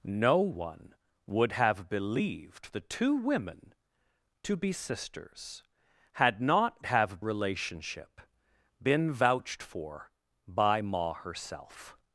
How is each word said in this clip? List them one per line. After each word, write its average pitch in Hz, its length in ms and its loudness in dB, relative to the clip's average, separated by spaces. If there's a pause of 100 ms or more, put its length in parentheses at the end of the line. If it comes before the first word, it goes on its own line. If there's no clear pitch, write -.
No 110 360 4
one 85 560 -4 (300)
would 113 280 2
have 104 360 2
believed 101 840 -4
the 104 100 -8
two 277 340 0
women 226 600 -4 (680)
to 202 140 -2
be 185 160 -2
sisters - 920 -10 (500)
had 120 280 4
not 180 460 2
have 107 360 2
relationship 98 1000 -6 (600)
been 151 300 2
vouched 127 500 2
for 76 500 -10 (360)
by 104 340 4
Ma 90 320 0
herself. - 840 -12 (180)